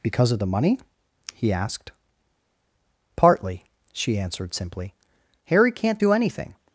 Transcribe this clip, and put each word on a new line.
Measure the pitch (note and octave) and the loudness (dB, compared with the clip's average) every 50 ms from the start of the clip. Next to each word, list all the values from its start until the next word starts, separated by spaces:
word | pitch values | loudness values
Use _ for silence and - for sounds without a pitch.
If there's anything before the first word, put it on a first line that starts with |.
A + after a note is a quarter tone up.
"Because | - A2+ - - B2+ A#2 | -4 -2 2 2 2 2
of | A#2+ G2+ | 2 0
the | G#2 | -2
money?" | F#2 F#2+ G2+ C3 F#3+ B3+ - - _ _ _ _ _ _ _ _ - _ | -2 0 2 2 2 0 0 -4 _ _ _ _ _ _ _ _ -20 _
he | - A#2+ A2 F#2+ | -2 -2 -2 0
asked. | F2+ G2 - - - _ - _ _ _ _ _ _ _ _ _ _ _ _ _ _ _ _ _ _ _ _ _ _ _ _ _ | 0 -4 -6 -8 -10 _ -20 _ _ _ _ _ _ _ _ _ _ _ _ _ _ _ _ _ _ _ _ _ _ _ _ _
"Partly," | - - E3+ - - - F#2+ F#2 F#2 _ _ _ _ _ _ | 4 6 6 6 4 -2 -8 -8 -8 _ _ _ _ _ _
she | _ - - - A2 G2+ | _ -6 -4 -2 -2 -2
answered | G2 F2+ - - G2 F2+ | -2 -6 -6 -8 -10 -8
simply. | - - F#2+ F2 - F#2 F2+ G2 _ _ _ _ _ _ _ _ _ _ _ | -8 -8 -8 -8 -8 -10 -12 -12 _ _ _ _ _ _ _ _ _ _ _
"Harry | - D#3+ F#3+ A#3 B3 | 0 4 4 4 4
can't | A#3+ - - A3 A3 A3 | 2 0 -2 -2 0 2
do | G#3 G3+ G3+ | 2 2 2
anything. | A3+ A#3+ F3+ - - - - - _ _ _ | 2 0 -2 -4 -6 -12 -12 -14 _ _ _